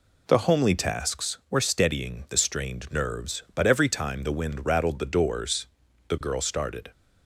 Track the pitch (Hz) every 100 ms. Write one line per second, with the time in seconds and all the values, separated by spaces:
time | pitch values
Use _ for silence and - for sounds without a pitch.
0 | _ _ - 127 - 156 123 85 - 57
1 | - - - - _ 135 - - 87 71
2 | 62 58 - - - 73 67 62 - 76
3 | 65 58 60 - - - 98 127 147 -
4 | 76 67 69 76 80 69 67 82 82 69
5 | 64 87 73 58 57 - - _ _ _
6 | _ 82 76 65 - - 67 62 - _
7 | _ _